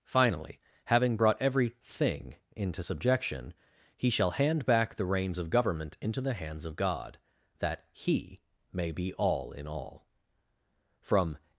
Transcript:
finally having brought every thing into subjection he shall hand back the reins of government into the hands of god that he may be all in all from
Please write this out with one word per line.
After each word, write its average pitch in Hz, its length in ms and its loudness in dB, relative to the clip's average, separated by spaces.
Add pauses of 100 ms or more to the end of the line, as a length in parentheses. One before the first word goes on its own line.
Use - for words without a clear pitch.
finally 95 560 0 (260)
having 120 320 4
brought 110 240 4
every 131 400 2
thing 71 540 -4 (200)
into 95 280 -2
subjection 78 720 -2 (420)
he 127 140 2
shall 92 220 2
hand 147 340 0
back 113 300 2
the 95 100 -2
reins 92 320 0
of 82 120 -4
government 82 500 0
into 110 200 -4
the 131 140 -4
hands 78 300 -8
of 82 120 -6
god 73 420 -2 (400)
that 80 340 -4
he - 500 -2 (300)
may 87 200 -2
be 90 220 -4
all 80 380 0
in 71 160 -10
all - 400 -10 (960)
from 87 360 2 (200)